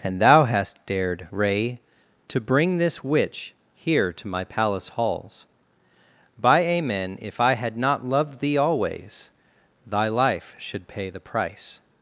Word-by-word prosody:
And 95 -1 -4
thou 155 +7 +9
hast 100 -6 -2
dared, 90 -2 -3
Rei, 105 +4 0 0.5
to - - -1
bring 145 +11 +2
this 170 -2 0
witch 145 +3 -1 0.2
here 150 - +1
to 85 - -12
my 95 -1 -4
Palace 105 -3 -1
halls! - - -3 1.0
By - - +7
Amen 125 - -1
if 105 +2 -8
I 125 +2 +6
had 115 -1 -5
not 130 +1 +1
loved 140 +1 0
thee 145 +1 0
always 150 +4 -1 0.5
thy 105 +1 0
life 125 +2 0
should 90 - -9
pay 95 -2 -7
the - - -13
price. - - -5
120 Hz, 145 wpm, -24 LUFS, 100-140 Hz, 1.0 s, thou